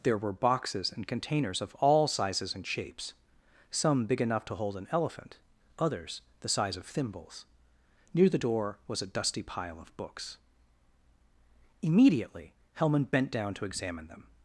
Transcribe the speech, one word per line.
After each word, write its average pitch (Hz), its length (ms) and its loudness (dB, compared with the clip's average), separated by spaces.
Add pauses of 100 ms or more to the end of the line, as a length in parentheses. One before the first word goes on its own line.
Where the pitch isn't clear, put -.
There 117 140 2
were 104 160 -2
boxes 120 580 0
and 107 160 -8
containers 123 540 -2
of 101 140 -8
all 151 320 6
sizes 98 480 -2
and 95 100 -10
shapes, - 480 -8 (560)
some 139 360 2
big 127 140 2
enough 113 260 0
to 107 100 -6
hold 101 200 -2
an 98 160 -8
elephant, - 460 -4 (400)
others 113 440 -2 (200)
the - 80 -6
size 101 260 0
of 92 100 -10
thimbles. 104 600 -6 (680)
Near 180 140 8
the 175 100 4
door 113 520 0
was 113 140 -4
a 95 60 -8
dusty 101 340 -4
pile 87 380 -8
of - 180 -20
books. - 400 -12 (1400)
Immediately, 156 720 4 (240)
Hellman 147 320 2
bent 139 220 0
down 101 240 -2
to 107 100 -6
examine 87 420 -8
them. - 200 -20 (160)